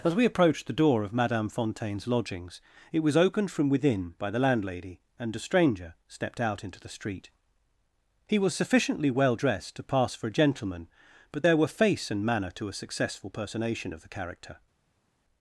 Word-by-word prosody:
As 170 0 +2
we 245 - +5
approached 175 -8 +4
the 155 - -2
door 140 -9 +5
of 100 - -8
Madame 120 -3 +1
Fontaine's 110 -2 -5
lodgings, 95 -8 -3 0.3
it 160 - +1
was 150 -1 +2
opened 190 +3 +4
from 150 -4 +1
within 120 - +1
by 100 +1 -5
the 120 - -2
landlady, 100 -9 -1 0.2
and 115 -2 -5
a - - -6
stranger 110 - +2
stepped - - -8
out - - -2
into - - -12
the - - -17
street. - - -9 1.0
He 210 - +3
was 190 -6 +1
sufficiently 205 - +2
well 130 -1 +3
dressed 100 - -2
to - - -11
pass 130 -3 +1
for - - -6
a 110 - -7
gentleman 100 - +1 0.5
but 150 +3 -3
there 165 -2 +6
were 155 - +5
face 210 - +1
and 105 -1 -2
manner 110 -6 0
to 105 +1 -8
a - - -10
successful - - -5
personation 110 -5 -5
of 80 - -14
the - - -23
character. - - -11
120 Hz, 185 wpm, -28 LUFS, 100-155 Hz, 1.0 s, there